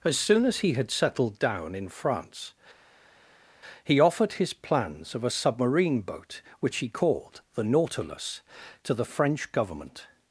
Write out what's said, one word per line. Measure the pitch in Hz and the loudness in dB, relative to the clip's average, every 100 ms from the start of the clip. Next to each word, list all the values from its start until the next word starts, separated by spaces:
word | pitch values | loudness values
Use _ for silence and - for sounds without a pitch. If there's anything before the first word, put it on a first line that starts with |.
As | 175 139 | 0 -2
soon | - 220 | 4 4
as | 247 - | 4 2
he | 190 | 0
had | 127 123 | 0 -2
settled | - 156 - 117 104 | 0 0 2 -2 0
down | 131 98 80 | -2 -2 -6
in | 95 95 | -8 -8
France, | - 151 104 78 - - _ - - _ _ - _ _ _ _ _ - - | -4 -2 -2 -6 -16 -16 _ -20 -20 _ _ -20 _ _ _ _ _ -20 -16
he | - 139 | 2 6
offered | 165 - 214 | 6 6 0
his | - 180 | 0 -4
plans | - - 147 95 78 80 117 | -4 0 0 0 -8 -8 -4
of | |
a | 120 | -2
submarine | - 143 117 123 151 180 127 | 0 0 2 2 2 2 0
boat | 95 76 - - - - | -2 -10 -14 -20 -20 -4
which | 135 - | -4 -2
he | 123 | -6
called | - 175 127 - - _ | 0 2 0 -6 -20 _
the | - | -4
Nautilus | 107 147 156 - - - - - _ - - - | 2 2 2 -4 -8 -10 -12 -12 _ -20 -20 -14
to | - | -4
the | 117 113 | -2 -2
French | - 143 147 - | 2 2 0 -2
Government. | 131 101 76 69 - - _ _ | -2 -2 -6 -12 -18 -20 _ _